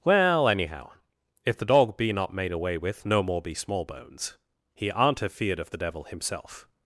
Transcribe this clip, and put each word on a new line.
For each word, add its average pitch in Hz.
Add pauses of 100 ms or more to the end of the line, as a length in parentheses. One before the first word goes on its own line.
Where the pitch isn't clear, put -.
"Well, 180
anyhow, 82 (540)
if 120
the -
dog 123
be 113
not 98
made 95
away 87
with, 87
no 104
more 90
be 85
Smallbones. - (360)
He 101
ar'n't 127
afeard 98
of 82
the -
devil 80
himself." - (180)